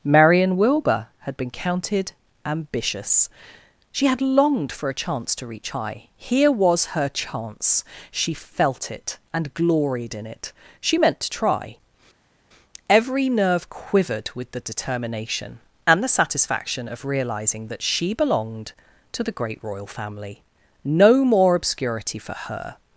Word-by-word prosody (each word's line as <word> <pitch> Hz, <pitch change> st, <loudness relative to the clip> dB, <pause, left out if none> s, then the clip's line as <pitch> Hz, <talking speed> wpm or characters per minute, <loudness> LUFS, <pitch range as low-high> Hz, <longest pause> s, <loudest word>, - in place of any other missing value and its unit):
Marion 165 Hz, +6 st, +6 dB
Wilbur 220 Hz, -, +2 dB
had 135 Hz, -1 st, -9 dB
been 125 Hz, -2 st, -6 dB
counted 180 Hz, -, -3 dB, 0.3 s
ambitious; 150 Hz, 0 st, +1 dB, 0.6 s
she 280 Hz, -, +2 dB
had 260 Hz, -2 st, +1 dB
longed 270 Hz, -, +2 dB
for 140 Hz, +5 st, -5 dB
a 135 Hz, -, -6 dB
chance 140 Hz, -5 st, -3 dB
to 130 Hz, -, -9 dB
reach 115 Hz, -3 st, -10 dB
high; -, -, -8 dB
here 285 Hz, +4 st, +3 dB
was 180 Hz, -6 st, +3 dB
her 145 Hz, -3 st, 0 dB
chance; 110 Hz, -5 st, 0 dB, 0.3 s
she -, -, -1 dB
felt -, -, -2 dB
it, -, -, -8 dB
and 165 Hz, -4 st, -4 dB
gloried 145 Hz, -9 st, 0 dB
in 105 Hz, 0 st, -10 dB
it; 110 Hz, -, -11 dB, 0.3 s
she 325 Hz, -, +1 dB
meant 325 Hz, -1 st, +3 dB
to -, -, -2 dB
try. -, -, -2 dB, 1.1 s
Every 260 Hz, +6 st, +4 dB
nerve 190 Hz, -7 st, +1 dB
quivered 175 Hz, -, -2 dB
with 125 Hz, -1 st, -10 dB
the 125 Hz, -, -7 dB
determination, 115 Hz, -, -5 dB, 0.3 s
and -, -, +7 dB
the -, -, +8 dB
satisfaction 125 Hz, -3 st, +1 dB
of 120 Hz, +3 st, -11 dB
realizing 110 Hz, -5 st, -2 dB
that 120 Hz, -, -10 dB
she 175 Hz, +5 st, 0 dB
belonged 110 Hz, -, -2 dB, 0.4 s
to 235 Hz, -, -3 dB
the 225 Hz, -, -4 dB
great 115 Hz, -, -6 dB
royal 100 Hz, -2 st, -9 dB
family. 105 Hz, -1 st, -11 dB, 0.4 s
No 205 Hz, -, +6 dB
more 190 Hz, -7 st, +5 dB
obscurity 120 Hz, -10 st, -2 dB
for -, -, -11 dB
her. -, -, -10 dB
150 Hz, 140 wpm, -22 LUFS, -, 1.1 s, the